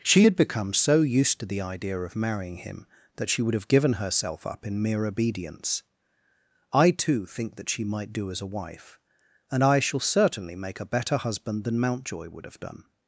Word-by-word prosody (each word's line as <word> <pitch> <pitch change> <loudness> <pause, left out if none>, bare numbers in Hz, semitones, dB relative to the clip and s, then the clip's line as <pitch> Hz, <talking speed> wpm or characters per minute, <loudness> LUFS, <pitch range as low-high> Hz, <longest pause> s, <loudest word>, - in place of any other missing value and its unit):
She 200 +2 +8
had 220 -4 +7
become 110 - +1
so 150 +9 +5
used 135 -2 +3
to 115 - -7
the 100 +1 -5
idea 95 0 -6
of 90 +3 -8
marrying 100 -6 -4
him - - -13 0.3
that - - -5
she 125 - +2
would 115 0 0
have 105 -1 -4
given 135 -2 +5
herself 100 -3 -2
up - - -9
in 100 0 -5
mere 110 0 -1
obedience. 105 -6 -3 0.9
I 155 +6 +7
too 140 - 0
think 115 +5 -8
that - - -13
she 115 - -1
might 105 0 -6
do 100 -4 -5
as 90 - -6
a 100 - -8
wife, 95 -4 -11 0.5
and 130 0 +2
I 140 0 +6
shall 135 0 0
certainly 120 - +2
make 95 0 -10
a - - -6
better 125 +4 -1
husband 110 -3 -5
than 120 0 -1
Mountjoy 125 -9 -3
would - - -17
have - - -16
done." - - -13
110 Hz, 200 wpm, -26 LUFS, 95-130 Hz, 0.9 s, She